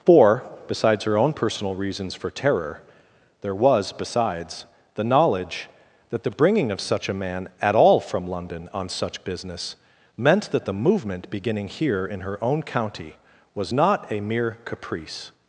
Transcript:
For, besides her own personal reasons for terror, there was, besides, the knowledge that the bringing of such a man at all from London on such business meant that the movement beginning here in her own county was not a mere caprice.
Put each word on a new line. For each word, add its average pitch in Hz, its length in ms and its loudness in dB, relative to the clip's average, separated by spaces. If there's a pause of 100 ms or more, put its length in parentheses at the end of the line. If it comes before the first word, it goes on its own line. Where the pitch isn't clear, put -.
For, 127 380 8 (240)
besides 107 360 2
her 107 140 2
own 135 160 4
personal 104 420 -4
reasons 95 400 -6
for 92 160 -8
terror, 90 500 -2 (600)
there 98 140 -4
was, 113 360 4
besides, 90 760 -4 (300)
the 107 80 -4
knowledge 117 680 0 (400)
that 113 140 -6
the 127 80 -2
bringing 160 400 2
of 92 100 -6
such - 260 -2
a 104 60 -4
man 92 360 -6 (120)
at 104 140 2
all 156 240 6
from 90 300 -4
London 87 440 -8
on 92 160 -6
such - 340 -6
business 90 520 -10 (420)
meant 156 340 2
that 127 140 0
the 98 80 -2
movement 107 560 -2
beginning 104 380 -4
here 98 380 -2
in 95 160 -8
her 98 220 -6
own 147 200 0
county 104 520 -4 (380)
was 98 200 -4
not 170 400 2
a 107 80 -2
mere 113 440 -4
caprice. - 680 -10 (160)